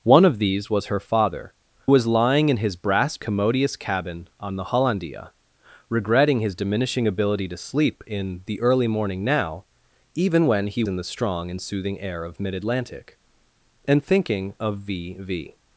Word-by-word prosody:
One 140 - +10
of 145 - +4
these 100 -1 0
was 105 -2 0
her 100 - -1
father, 110 -1 0 0.3
was 135 -4 +7
lying 125 +7 +4
in 130 - +3
his 105 -3 -2
brass 105 - +1
commodious 115 +6 0
cabin 90 -4 -5
on 100 -2 -7
the 95 - -6
Hollandia, 120 -7 -1 0.6
regretting 115 +4 +3
his 105 -5 -3
diminishing 115 +4 0
ability 100 -1 0
to 90 - -9
sleep 150 +3 -1
in 95 -4 -6
the 105 0 -6
early 125 0 +3
morning 100 -3 -2
now, - - 0 0.5
even 165 0 +3
when 105 -7 +2
he 110 +3 -2
in 95 -2 -3
the 90 - -6
strong 90 -4 -4
and 90 +1 -8
soothing 100 0 -5
air 90 -4 -6
of 85 +2 -13
mid 95 -1 -4
Atlantic, 120 +6 -5 0.7
and 140 +1 +4
thinking 110 - 0
of 105 -2 -3
V 95 -3 -8
V. 95 -3 -7
105 Hz, 170 wpm, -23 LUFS, 95-125 Hz, 0.7 s, One